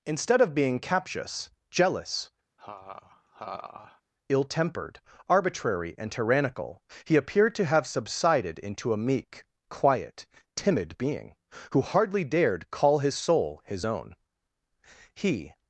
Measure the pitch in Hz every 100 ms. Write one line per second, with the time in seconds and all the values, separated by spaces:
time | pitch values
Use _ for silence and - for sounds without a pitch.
0 | - 156 - 247 220 147 135 123 - -
1 | - - - - - _ _ - 180 107
2 | - - - _ _ _ - 98 95 -
3 | _ _ _ - 104 98 - - - _
4 | _ _ _ 135 139 160 170 131 78 -
5 | _ - - 185 185 - 123 90 85 -
6 | 107 - 113 135 135 - 62 - _ -
7 | - 156 - 202 220 220 165 156 139 135
8 | 110 - 170 151 90 80 101 101 123 107
9 | 117 131 - - _ _ _ - 143 123
10 | 82 - - _ _ - 202 143 82 -
11 | 131 113 53 _ _ - - 139 - 180
12 | 220 196 143 156 143 90 - - 143 147
13 | 139 - - 160 78 76 - 98 110 101
14 | 53 - _ _ _ _ _ _ _ -
15 | _ - 202 113 76 _